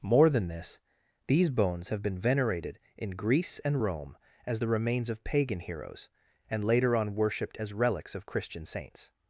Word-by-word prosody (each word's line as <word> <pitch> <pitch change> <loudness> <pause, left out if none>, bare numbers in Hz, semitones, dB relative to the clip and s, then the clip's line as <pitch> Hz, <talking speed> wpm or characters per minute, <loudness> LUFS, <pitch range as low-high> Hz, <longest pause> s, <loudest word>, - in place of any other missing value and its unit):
More 125 +11 +8
than 120 - +1
this, 85 0 -7 0.5
these 165 +6 +5
bones 95 -8 0
have 105 -2 -2
been 100 -3 -2
venerated 120 - +1 0.2
in 110 - -5
Greece 115 - +1
and 145 -4 0
Rome 80 -10 -3 0.3
as 115 -2 -2
the 115 - 0
remains 115 +1 +1
of 110 0 -5
pagan 135 - +1
heroes, - - -9 0.4
and 110 -1 -2
later 120 +2 +4
on 105 -2 0
worshipped 110 -1 -1
as 105 -2 -5
relics 120 +2 0
of - - -8
Christian 80 -2 -5
saints. - - -6
110 Hz, 175 wpm, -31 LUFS, 100-125 Hz, 0.5 s, More